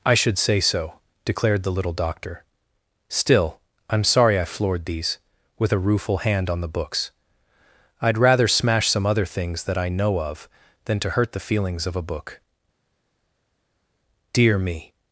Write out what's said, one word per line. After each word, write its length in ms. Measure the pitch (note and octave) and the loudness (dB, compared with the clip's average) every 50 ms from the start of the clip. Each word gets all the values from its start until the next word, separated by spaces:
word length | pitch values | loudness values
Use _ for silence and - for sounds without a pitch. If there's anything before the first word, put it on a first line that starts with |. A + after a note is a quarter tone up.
| _ | _
"I 120 | C3 B2 | 4 2
should 240 | A2 - B2 G2+ - | 4 2 0 0 0
say 200 | - - G#2+ G2+ | 0 2 2 2
so," 400 | - - - F2+ D#2+ D#2+ - _ _ _ _ _ _ | 2 0 -2 -2 -6 -6 -12 _ _ _ _ _ _
declared 360 | - G2+ - - A2 G#2 G2 | -4 -2 0 0 0 0 0
the 100 | F#2 G2 | 0 -2
little 220 | F#2 F#2+ F2 F2 E2 | -2 -2 -2 -4 -2
doctor; 500 | F2 F2 E2 D#2+ - - F2 E2+ - _ _ _ _ _ _ _ _ _ _ _ _ _ _ | -2 -4 -4 -4 -6 -10 -12 -12 -14 _ _ _ _ _ _ _ _ _ _ _ _ _ _
"still, 500 | - - - - C3+ G#2 E2+ D#2+ - _ _ _ _ _ _ - | -6 -4 4 6 6 6 6 2 -4 _ _ _ _ _ _ -2
I'm 160 | A2 G#2+ G#2 | -2 0 2
sorry 340 | - - C3 A#2+ A2+ G#2 F#2+ | 2 4 6 6 6 4 2
I 60 | F2 | 0
floored 400 | - - - G#2+ F#2+ F#2 F2 E2 | -4 -4 -2 -2 -2 -2 -2 -4
these," 340 | - E2+ E2 D#2+ - - _ _ _ _ _ _ _ _ _ | -6 -6 -6 -6 -6 -8 _ _ _ _ _ _ _ _ _
with 140 | A2+ G2+ G#2+ | 0 0 0
a 60 | G2 | 0
rueful 400 | F#2 G2+ G#2 G2+ - - G2+ F2+ | 2 2 0 0 0 -2 -4 0
hand 300 | - A2 G#2 G2 F#2 F2 | 0 0 0 0 0 -2
on 120 | F2 F2 | -2 -4
the 80 | F2 D#2+ | -4 -4
books. 420 | D#2+ F2 D2+ - - - - - _ _ _ _ _ _ _ _ _ _ _ _ _ _ _ _ _ _ | -4 -6 -6 -4 -6 -8 -8 -8 _ _ _ _ _ _ _ _ _ _ _ _ _ _ _ _ _ _
"I'd 160 | - A#2 A2 | 0 0 2
rather 300 | A2 B2 B2+ C3 B2 A#2+ | 4 6 6 6 6 4
smash 420 | G2+ - - - A#2 A2+ A2 - - | 2 2 0 2 2 0 0 0 0
some 160 | - G#2+ G2 | 0 0 0
other 200 | G2+ G#2+ G#2+ F#2+ | 2 2 0 0
things 400 | - - G2 F2+ F2 E2+ E2+ - | -2 -4 -6 -4 -4 -6 -6 -4
that 120 | - F#2 | -4 -2
I 120 | F#2 F2+ F2+ | -2 -2 -2
know 320 | F2+ F#2 G2+ G#2+ G2 F2 | -2 -2 0 0 0 -2
of 260 | D#2 D2+ D2+ - - _ _ _ _ _ _ _ _ | -4 -6 -8 -10 -16 _ _ _ _ _ _ _ _
than 160 | - A2 G2+ | -4 -4 -2
to 100 | - F#2+ | -2 -2
hurt 220 | - B2 A#2+ - - | 0 0 0 0 -2
the 120 | G2 - | -10 -4
feelings 400 | - A2 G#2 G2 F#2 F2+ E2+ - | -2 -2 0 0 -2 -4 -4 -6
of 120 | F#2 E2+ | -4 -4
a 100 | F#2 D#2+ | -4 -6
book. 320 | E2 E2 D2 - - - - _ _ _ _ _ _ _ _ _ _ _ _ _ _ _ _ _ _ _ _ _ _ _ _ _ _ _ _ _ _ _ _ _ _ _ _ _ _ - | -4 -8 -8 -8 -14 -20 -20 _ _ _ _ _ _ _ _ _ _ _ _ _ _ _ _ _ _ _ _ _ _ _ _ _ _ _ _ _ _ _ _ _ _ _ _ _ _ 2
Dear 240 | B2 A#2+ A2+ G#2 F#2+ | 4 4 4 4 2
me!" 340 | F#2+ F#2 E2+ D#2+ - - _ _ _ _ | -2 -4 -4 -6 -12 -18 _ _ _ _